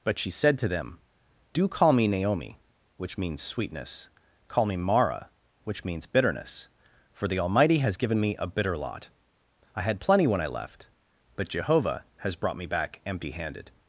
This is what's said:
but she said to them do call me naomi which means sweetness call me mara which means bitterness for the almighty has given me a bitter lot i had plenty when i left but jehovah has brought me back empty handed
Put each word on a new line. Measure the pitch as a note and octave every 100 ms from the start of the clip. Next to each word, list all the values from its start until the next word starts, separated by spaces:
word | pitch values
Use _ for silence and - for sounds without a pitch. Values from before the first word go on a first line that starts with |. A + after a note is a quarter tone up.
but | - G#2
she | G2
said | - D3 C#3+
to | G#2+
them | F2 B1 - _ _ _ _ _
do | D#3+ F#3+
call | - E3
me | B2+ G#2+
naomi | G2 G2 G2 A1 - _ _ _ -
which | F2+ -
means | F2+ D2+
sweetness | - - G#2+ D2+ B1+ - - _ _ _ _
call | -
me | G#2+ F2+
mara | F2+ A2+ G2+ G#1 - _ _ _
which | - G#2
means | F#2 E2
bitterness | - C3 A#2 C2+ - - - _ _ _ _
for | - G2
the | F#2
almighty | F2 G#2+ D#3+ E3
has | B2 F#2+
given | A#2 A2
me | G#2+ -
a | F2+
bitter | G#2 G2 D#2
lot | C2 - - _ _ _ _ _ _
i | -
had | G2 G2
plenty | - G3 D3+
when | F#2+
i | D2+
left | A#1+ G#1+ - - _ _ _ _ -
but | D#2+
jehovah | E2+ G#2+ D#3+ F#2+ B1+ - _
has | G2+ F2+
brought | F#2+ E2
me | F2
back | F2 D2+ - -
empty | F#2 D2+
handed | D#2 D#2+ C#2+ - _